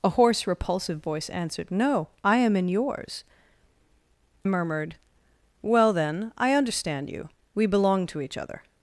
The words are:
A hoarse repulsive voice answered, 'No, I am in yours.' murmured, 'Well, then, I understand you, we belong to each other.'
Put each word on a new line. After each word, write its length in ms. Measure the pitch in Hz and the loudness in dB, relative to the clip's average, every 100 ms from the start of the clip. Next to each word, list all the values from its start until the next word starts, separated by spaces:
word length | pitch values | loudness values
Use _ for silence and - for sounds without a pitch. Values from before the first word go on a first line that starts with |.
A 60 | 202 | 2
hoarse 400 | - 240 220 - | 4 4 4 -2
repulsive 500 | 180 - 185 - 156 | -4 -2 -4 -4 -6
voice 280 | 160 151 - | -6 -6 -6
answered, 400 | 180 165 - - | -6 -6 -8 -4
'No, 380 | 185 262 247 156 _ | 0 0 0 -4 _
I 140 | 196 233 | 2 4
am 180 | 233 196 | 4 2
in 120 | 180 | 2
yours.' 560 | 190 269 - - - - _ _ _ _ _ _ _ _ _ _ _ 196 | 0 -2 -6 -10 -14 -16 _ _ _ _ _ _ _ _ _ _ _ -2
murmured, 500 | 185 170 156 160 156 _ _ _ _ _ _ | -2 -2 -4 -6 -12 _ _ _ _ _ _
'Well, 300 | 208 233 220 | 0 4 4
then, 400 | 180 151 160 220 - | 4 0 -2 -6 -2
I 160 | 254 | 2
understand 560 | 285 247 - 175 139 143 | 2 2 -2 -4 -4 -6
you, 200 | - - _ _ | -8 -12 _ _
we 120 | - 214 | 0 2
belong 400 | 202 196 190 175 | 4 4 2 0
to 120 | 151 | -6
each 160 | 135 - | -8 -8
other.' 280 | - - _ _ | -10 -12 _ _